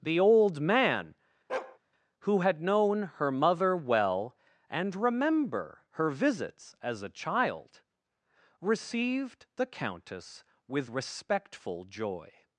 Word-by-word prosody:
The 165 Hz, +1 st, +1 dB
old 205 Hz, -4 st, +7 dB
man, 155 Hz, -, +3 dB, 1.1 s
who 200 Hz, -1 st, +2 dB
had 185 Hz, -4 st, +2 dB
known 205 Hz, +3 st, +3 dB
her 145 Hz, -6 st, -2 dB
mother 180 Hz, +7 st, +3 dB
well 110 Hz, -, +1 dB, 0.3 s
and 185 Hz, +3 st, -3 dB
remember 255 Hz, +6 st, 0 dB
her 160 Hz, 0 st, 0 dB
visits 200 Hz, -, -2 dB
as 120 Hz, -4 st, -5 dB
a 100 Hz, -, -8 dB
child, -, -, -2 dB, 0.8 s
received 240 Hz, +5 st, -2 dB
the 255 Hz, -, +1 dB
countess 110 Hz, -, -9 dB, 0.2 s
with 135 Hz, -2 st, -4 dB
respectful 130 Hz, -, -5 dB
joy. 100 Hz, -1 st, -8 dB
180 Hz, 105 wpm, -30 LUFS, -, 1.1 s, old